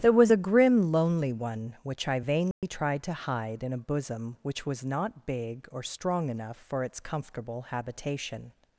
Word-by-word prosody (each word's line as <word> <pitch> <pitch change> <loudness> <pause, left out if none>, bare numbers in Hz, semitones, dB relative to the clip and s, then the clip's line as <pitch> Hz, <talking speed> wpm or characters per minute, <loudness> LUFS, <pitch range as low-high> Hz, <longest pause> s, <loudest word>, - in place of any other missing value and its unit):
There 235 - +9
was 235 -1 +10
a 225 - +10
grim 215 -2 +7
lonely 160 -4 +3
one, 115 0 -6
which 135 -1 -4
I 130 -2 +1
vainly 165 +9 0
tried 145 -5 -2
to 180 - -4
hide 115 -7 -4
in 130 0 -3
a - - -2
bosom 120 -2 -4
which 140 +1 -5
was 130 -3 -4
not 140 - -3
big 120 -2 -6
or 130 - -8
strong 175 +1 -1
enough 115 0 -7
for 135 -2 -4
its 125 - -6
comfortable 125 -5 -7
habitation. 125 - -6
135 Hz, 180 wpm, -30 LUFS, 120-165 Hz, -, was